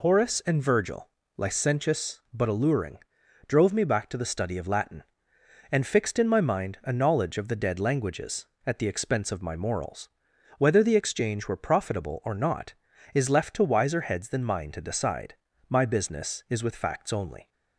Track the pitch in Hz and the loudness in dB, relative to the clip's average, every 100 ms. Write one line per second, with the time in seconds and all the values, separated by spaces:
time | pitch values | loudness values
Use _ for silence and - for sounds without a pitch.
0 | 170 196 240 - - 156 139 120 95 50 | 6 4 4 -2 0 0 2 2 0 -8
1 | - _ _ - 98 - 147 147 156 156 | -14 _ _ -4 -4 0 0 2 0 -2
2 | - - _ 113 117 104 147 135 76 - | -4 -10 _ -2 0 2 2 2 -2 -12
3 | _ _ _ _ - 147 185 214 175 107 | _ _ _ _ 2 6 6 4 2 0
4 | - 123 120 - 90 90 87 101 - 80 | 0 -6 -4 -4 -4 -4 -2 -2 -2 -10
5 | - _ _ _ _ - - 135 131 208 | -18 _ _ _ _ -20 -2 -2 4 2
6 | - - 226 226 147 95 95 98 - 123 | 2 0 4 4 4 0 -2 -6 -4 0
7 | 139 156 90 - 107 110 101 90 107 139 | 2 2 0 -4 -4 -2 -2 0 0 0
8 | 104 - - - - _ - 120 107 - | -4 -6 -10 -10 -12 _ -6 -2 -2 -2
9 | - 113 98 98 87 82 104 104 69 - | -2 -2 -2 -6 -6 -4 -2 -2 -4 -12
10 | - _ _ _ _ - 143 190 220 214 | -20 _ _ _ _ 2 4 6 4 2
11 | - - 110 104 - 95 - 170 - 104 | 0 -2 -2 -2 -4 -8 2 0 2 -6
12 | 76 78 110 101 151 - - - _ _ | -4 -8 -6 -2 -2 -2 -8 -18 _ _
13 | - 143 131 143 - - 185 110 135 165 | -4 -2 2 2 2 0 2 4 2 -2
14 | - 90 - 131 120 92 73 - 80 - | -2 -6 -4 -4 -2 -4 -4 -10 -8 -4
15 | 127 69 50 - _ _ _ 127 127 107 | -2 -4 -10 -18 _ _ _ 0 2 0
16 | 92 76 - - _ 117 117 - 90 - | -2 -6 -8 -10 _ -4 -4 -4 -6 -6
17 | - 107 90 58 - _ _ | -6 -4 -4 -10 -20 _ _